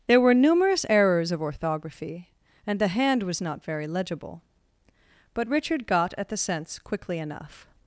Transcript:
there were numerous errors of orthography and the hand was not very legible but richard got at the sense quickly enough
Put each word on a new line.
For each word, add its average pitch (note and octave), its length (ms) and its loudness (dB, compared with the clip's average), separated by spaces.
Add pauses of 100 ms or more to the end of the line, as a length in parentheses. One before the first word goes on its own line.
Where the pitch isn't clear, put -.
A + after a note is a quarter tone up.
there B3 140 8
were B3 120 6
numerous E4+ 560 4
errors F#3 420 4
of D#3 120 -2
orthography D#3 840 -8 (360)
and G3+ 140 -4
the G#3 100 2
hand B3+ 340 0
was F3+ 180 -6
not D#3 240 -6
very D3+ 240 -6
legible F3 540 -8 (920)
but A#3 140 -4
richard D4 400 -2
got F3 300 0
at F#3+ 120 -8
the G#3+ 80 -6
sense E3 400 -6
quickly - 400 -8
enough D#3 500 -12 (180)